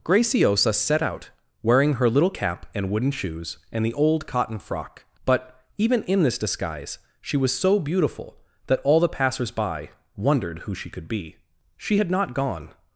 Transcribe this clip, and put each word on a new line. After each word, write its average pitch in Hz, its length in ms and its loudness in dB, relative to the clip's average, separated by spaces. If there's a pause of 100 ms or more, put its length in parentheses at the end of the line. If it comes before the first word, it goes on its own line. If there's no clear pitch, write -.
Graciosa 160 680 4
set 156 300 0
out, 92 260 -6 (320)
wearing 135 320 4
her 120 140 2
little 143 220 4
cap 90 420 -4
and 98 160 -2
wooden 113 220 0
shoes 85 480 -8 (140)
and 110 120 0
the 113 80 0
old 156 340 2
cotton 110 320 -4
frock, - 460 -8 (200)
but - 360 0 (160)
even 226 280 2
in 190 180 2
this 127 160 2
disguise 80 600 -6 (220)
she - 160 -6
was 135 200 0
so 190 240 2
beautiful 156 580 -2 (280)
that 131 180 2
all 156 160 6
the 170 80 2
passers 131 420 -2
by 82 400 -4 (240)
wondered 101 460 0
who 98 140 -6
she - 140 -10
could 82 200 -10
be. 87 280 -6 (400)
She 208 220 0
had 190 140 0
not 180 240 -2
gone 113 400 -4 (200)